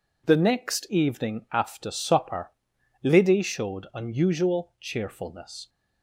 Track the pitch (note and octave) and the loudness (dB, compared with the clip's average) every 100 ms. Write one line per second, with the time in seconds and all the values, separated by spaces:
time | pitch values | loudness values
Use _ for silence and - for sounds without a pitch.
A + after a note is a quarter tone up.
0 | _ _ - D#3 F#3+ B3 - - - F#3 | _ _ 2 4 4 2 -4 -8 -2 0
1 | D3 B2 A2+ A2 _ A#2 - - G#2 - | 0 -2 -6 -6 _ -4 -4 -8 -10 -8
2 | - D#3 - F#2 - _ _ _ _ _ | 2 2 2 -8 -8 _ _ _ _ _
3 | C3+ E3+ F#3+ G3 F3+ - G#2 F#2+ - A#2 | 4 6 6 2 0 -6 -6 -6 -10 -10
4 | A#2 A#2 F3+ D#3 F3+ F3 F3 _ - A#2+ | -6 0 0 2 0 0 -6 _ -10 -6
5 | G2+ - F2 F2 - - - _ _ _ | -8 -10 -14 -14 -18 -18 -18 _ _ _